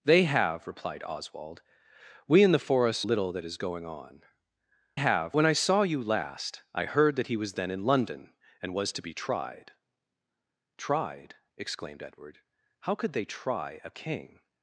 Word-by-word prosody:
"They 165 +5 +8
have," 115 - +1
replied - - -8
Oswald. 80 +2 -10 0.7
"We 180 +7 +9
in 200 - +8
the 155 - +6
forest 125 -5 +2
little 100 -6 0
that 90 -2 -6
is 85 0 -7
going 85 -1 -6
on; 80 -2 -14 0.7
have 80 - +1
when 155 +1 +5
I 160 - +6
saw 190 +6 +4
you 160 -9 +1
last, 110 -2 -3
I - - -1
heard 150 0 +4
that 125 - -1
he 120 - -2
was 105 -3 -4
then 95 0 -3
in 95 +1 -6
London, 120 - 0 0.3
and 90 0 -6
was 100 +1 -1
to - - -5
be 85 -2 -10
tried." - - -6 1.0
"Tried!" 70 0 -4 0.2
exclaimed 75 0 -8
Edward. 75 - -16 0.4
"How - - -1
could - - -4
they - - -2
try - - -6
a - - -11
king? - - -9
105 Hz, 170 wpm, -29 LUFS, -, 1.0 s, We